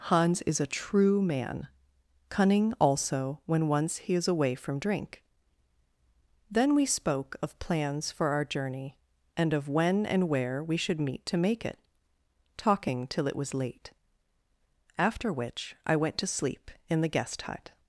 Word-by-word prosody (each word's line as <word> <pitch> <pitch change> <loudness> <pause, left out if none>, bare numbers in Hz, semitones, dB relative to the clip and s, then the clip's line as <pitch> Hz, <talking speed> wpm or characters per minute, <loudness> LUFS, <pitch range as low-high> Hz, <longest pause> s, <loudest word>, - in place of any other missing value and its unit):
"Hans 170 0 +4
is 155 -1 0
a 145 - +1
true 200 +8 +3
man, 145 -10 -2 0.6
cunning 205 +3 +4
also 140 0 +2
when 160 -1 +2
once 150 +3 +1
he 185 - -2
is 175 +1 +1
away 145 -9 +2
from 140 +1 -6
drink." 205 +2 -4 1.3
Then 240 +7 +4
we 290 -1 +5
spoke 140 - 0
of 150 - -7
plans 150 -4 -2
for 160 -3 0
our 145 +1 +1
journey, 135 -1 -6 0.4
and 165 -2 +2
of 145 -1 -1
when 175 +8 +2
and 185 -2 +2
where 135 -1 -1
we 160 0 -1
should 170 0 -1
meet 135 -4 -4
to 180 - -1
make 205 +7 +1
it, - - -6 0.8
talking 135 - +1
till 150 -1 -2
it - - -3
was 140 -2 -5
late, 130 -3 -5 1.1
after - - +1
which 120 0 -6
I 160 - +4
went 155 0 -1
to 195 - -1
sleep 140 -7 -3 0.2
in 160 -1 +1
the 165 - +1
guest - - -2
hut. - - -11
155 Hz, 160 wpm, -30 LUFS, 140-185 Hz, 1.3 s, we